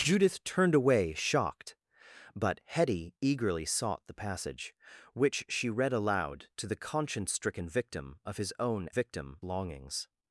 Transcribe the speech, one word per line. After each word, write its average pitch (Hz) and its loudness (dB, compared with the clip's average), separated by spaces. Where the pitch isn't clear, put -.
Judith 185 4
turned 185 4
away 123 6
shocked, - 0
but 98 0
Hetty 98 0
eagerly 117 0
sought - -2
the 90 -16
passage, 92 -6
which 135 2
she - -2
read 127 0
aloud 98 0
to - -8
the 104 -2
conscience 143 -4
stricken 90 -2
victim 76 -4
of 104 -6
his 95 -4
own 110 0
victim 73 -4
longings. 87 -6